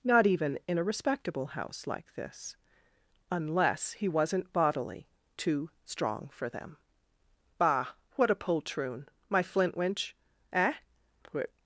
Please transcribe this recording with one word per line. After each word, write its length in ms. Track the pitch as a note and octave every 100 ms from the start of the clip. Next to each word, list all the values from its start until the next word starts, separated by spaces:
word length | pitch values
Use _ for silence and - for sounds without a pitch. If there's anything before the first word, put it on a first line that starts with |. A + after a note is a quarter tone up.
not 220 | B3 A#3+ G#3
even 320 | F3 D3+ C#3 -
in 100 | F3
a 60 |
respectable 640 | F3+ - C#4 C4+ - C#3+ C3+
house 380 | C#3+ - - -
like 280 | - -
this 400 | - C3 - - - _ _ _ _ _ _ _
unless 640 | F3+ D#3 E3+ D#3 - -
he 160 | - G3+
wasn't 420 | D#3 D#3 F#3+ F#3
bodily 560 | F3 D3+ D3 - - - _ _ -
too 320 | F3+ D3 D#3+ _
strong 440 | - - A#2+ G#2+ C#3
for 160 | - A#2+
them. 280 | A#2 - D3+ _ _ _ _ _ _ _ _
Bah! 280 | E3 C3+ B2+ - _
What 140 | - A#3
a 60 |
poltroon, 720 | G3 - E3 - - C3 B2 D3 _ _
my 120 | G3
Flintwinch! 720 | F3 G3 F#3 - F3 G3+ - _ _ _ _
Eh? 220 | F#3 G3 - _ _ _ _ - D3 - _